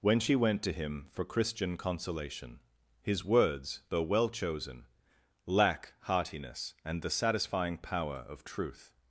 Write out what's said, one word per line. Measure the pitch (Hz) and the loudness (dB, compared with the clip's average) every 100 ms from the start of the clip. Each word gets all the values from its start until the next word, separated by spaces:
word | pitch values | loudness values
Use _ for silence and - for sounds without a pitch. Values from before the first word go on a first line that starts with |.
When | 101 117 | 6 4
she | - | 4
went | 135 113 104 | 4 4 2
to | 95 | -2
him | 78 76 73 71 | -2 -4 -4 -8
for | - | -6
Christian | 87 117 110 - 90 87 | -2 0 0 0 -4 -2
consolation, | 92 87 - 80 73 - 62 60 _ _ _ _ | -2 -2 -4 -6 -6 -10 -12 -16 _ _ _ _
his | - 98 | -2 -2
words, | 85 120 95 71 67 - _ | 4 6 6 2 -8 -12 _
though | 85 | 0
well | 82 104 117 | 4 2 2
chosen, | - 87 78 62 62 58 _ _ _ _ _ | 0 -4 -4 -6 -12 -16 _ _ _ _ _
lack | - 95 101 80 - _ | 0 4 4 2 -10 _
heartiness | - 92 85 76 65 - - - | -2 0 0 -8 -10 -10 -12 -10
and | 80 85 | -6 -4
the | 80 | -2
satisfying | - 113 107 - 95 87 82 | 0 0 0 -2 -2 -2 -4
power | - 90 76 67 57 | -4 -4 -2 -6 -10
of | 73 | -14
truth. | - - 80 - - _ _ | -10 -6 -6 -6 -20 _ _